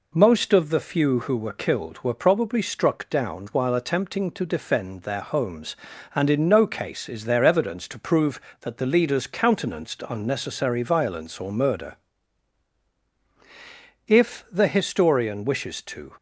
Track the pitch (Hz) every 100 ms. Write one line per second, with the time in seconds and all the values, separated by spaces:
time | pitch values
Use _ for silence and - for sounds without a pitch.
0 | _ 160 214 233 - 180 151 156 - 175
1 | 147 127 120 123 107 - - 123 82 -
2 | 123 113 180 202 220 240 - - 156 -
3 | - 151 110 82 98 139 127 123 123 175
4 | 196 196 185 - 175 170 - 127 95 95
5 | 104 101 - 151 110 80 - - - -
6 | - - 143 147 160 214 220 - 92 -
7 | - 113 113 120 139 175 101 90 - 117
8 | - 160 151 - - - 131 - 131 175
9 | 156 135 - - 240 220 120 80 80 -
10 | - 113 107 135 - - 135 120 120 165
11 | 123 85 80 - 95 104 135 92 73 -
12 | _ _ _ _ _ _ _ _ _ _
13 | _ _ _ _ - - - - - _
14 | - 220 233 - - 185 202 202 - -
15 | 170 135 110 104 107 135 - - - -
16 | 69 -